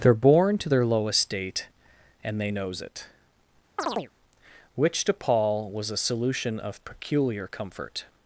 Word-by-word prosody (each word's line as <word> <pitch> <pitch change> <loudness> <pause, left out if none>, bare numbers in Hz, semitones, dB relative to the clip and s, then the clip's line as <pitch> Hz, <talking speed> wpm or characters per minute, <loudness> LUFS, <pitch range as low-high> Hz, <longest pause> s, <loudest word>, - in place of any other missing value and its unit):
They're 125 -2 +8
born 165 - +7
to 165 - -5
their 130 -4 +4
low 110 -2 +1
estate, 95 -3 +1 0.6
and 105 0 -4
they 105 0 -2
knows 95 -3 -5
it." - - -12 1.7
Which 160 +5 +2
to 200 - +3
Paul 110 - 0
was 105 0 -5
a 105 - -6
solution 120 0 -1
of 105 0 -10
peculiar 125 -10 -2
comfort. 100 -5 -9
110 Hz, 140 wpm, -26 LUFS, 105-130 Hz, 1.7 s, They're